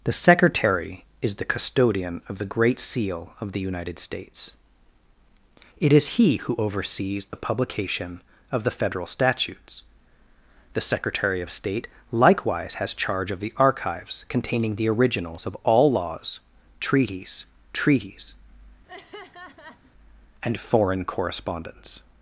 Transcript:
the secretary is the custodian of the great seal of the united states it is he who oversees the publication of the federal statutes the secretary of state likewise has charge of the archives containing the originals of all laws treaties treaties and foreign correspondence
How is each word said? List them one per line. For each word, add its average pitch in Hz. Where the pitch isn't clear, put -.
the -
secretary 104
is 101
the 95
custodian 98
of 98
the 98
great 117
seal 90
of 104
the 101
united 90
states -
it 143
is -
he 180
who -
oversees 101
the -
publication 101
of 117
the 113
federal 92
statutes -
the -
secretary 98
of 85
state 104
likewise 117
has -
charge 95
of 90
the 107
archives 95
containing 113
the 110
originals 107
of 95
all 123
laws 87
treaties 98
treaties -
and 120
foreign 95
correspondence -